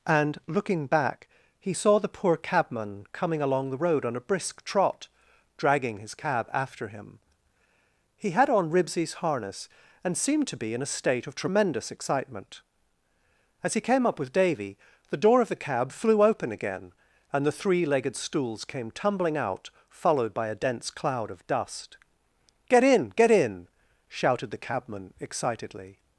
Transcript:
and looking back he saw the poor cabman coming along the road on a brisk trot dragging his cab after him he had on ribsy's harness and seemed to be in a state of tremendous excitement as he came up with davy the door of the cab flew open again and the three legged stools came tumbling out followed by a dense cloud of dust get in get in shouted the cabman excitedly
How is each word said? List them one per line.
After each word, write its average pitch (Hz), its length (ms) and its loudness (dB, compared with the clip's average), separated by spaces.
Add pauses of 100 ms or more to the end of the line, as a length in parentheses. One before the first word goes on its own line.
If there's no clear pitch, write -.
and 151 420 2
looking 165 400 -2
back 143 400 0 (320)
he 190 140 -4
saw 208 280 4
the 196 80 -2
poor 170 300 0
cabman 110 760 -2
coming 160 300 -2
along 135 280 0
the 131 80 -6
road 151 280 0
on 120 100 -2
a 123 60 -6
brisk - 420 -4
trot - 440 0 (500)
dragging 127 400 2
his 107 160 -14
cab 127 400 -4
after 131 340 -4
him 104 320 -16 (1000)
he 208 140 -4
had 254 180 4
on 190 200 2
ribsy's 170 440 0
harness 127 540 -6 (360)
and 180 120 -2
seemed 294 320 0
to - 100 -10
be 110 160 -4
in 120 80 -4
a 139 80 -4
state 127 380 -2
of 139 80 -12
tremendous 175 560 0
excitement - 680 -6 (1000)
as 180 120 -2
he 180 80 0
came 247 240 2
up 202 120 0
with 131 140 -6
davy 120 460 0 (320)
the - 80 -4
door 226 240 6
of 208 60 0
the 185 80 -4
cab 131 360 -2
flew 220 300 4
open 208 300 4
again 95 400 -6 (420)
and 143 100 0
the 147 80 2
three 180 320 0
legged 135 320 0
stools 120 480 -4
came 117 280 -8
tumbling 185 440 -2
out 104 360 -4 (180)
followed 131 460 0
by 113 120 -2
a 107 80 -4
dense 123 360 -4
cloud 120 400 -4
of 92 160 -16
dust - 500 -4 (680)
get 240 160 8
in 196 320 4
get 226 160 6
in 107 360 2 (400)
shouted 127 440 0
the 110 60 -10
cabman 101 640 -8
excitedly 101 800 -8 (180)